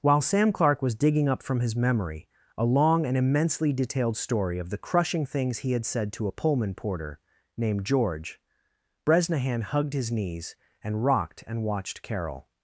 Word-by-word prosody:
While 145 Hz, 0 st, +5 dB
Sam 205 Hz, +7 st, +4 dB
Clark 145 Hz, -7 st, +3 dB
was 130 Hz, -4 st, 0 dB
digging 150 Hz, +4 st, +3 dB
up 130 Hz, -, 0 dB
from 130 Hz, -2 st, -2 dB
his 120 Hz, -2 st, -1 dB
memory 110 Hz, -11 st, -1 dB, 0.3 s
a 115 Hz, -, +1 dB
long 155 Hz, +6 st, +4 dB
and 130 Hz, -1 st, 0 dB
immensely 145 Hz, +3 st, +2 dB
detailed 130 Hz, -3 st, -1 dB
story 95 Hz, -8 st, -1 dB
of 90 Hz, 0 st, -7 dB
the 100 Hz, -, -4 dB
crushing 175 Hz, -, +1 dB
things 130 Hz, -3 st, -2 dB
he 130 Hz, -, -2 dB
had 120 Hz, -2 st, -1 dB
said 105 Hz, -4 st, -2 dB
to 110 Hz, -, -3 dB
a -, -, -1 dB
Pullman 120 Hz, -7 st, 0 dB
porter, 80 Hz, -8 st, -6 dB, 0.4 s
named 105 Hz, -4 st, -1 dB
George, 95 Hz, -, -1 dB, 0.6 s
Bresnahan 155 Hz, -7 st, +3 dB
hugged 145 Hz, +6 st, -1 dB
his 125 Hz, -4 st, -2 dB
knees 90 Hz, -7 st, -4 dB, 0.3 s
and 105 Hz, +3 st, -2 dB
rocked 135 Hz, -1 st, +1 dB
and 115 Hz, 0 st, -4 dB
watched 105 Hz, -3 st, -4 dB
Carol. 65 Hz, 0 st, -6 dB
125 Hz, 175 wpm, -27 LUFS, 105-145 Hz, 0.6 s, While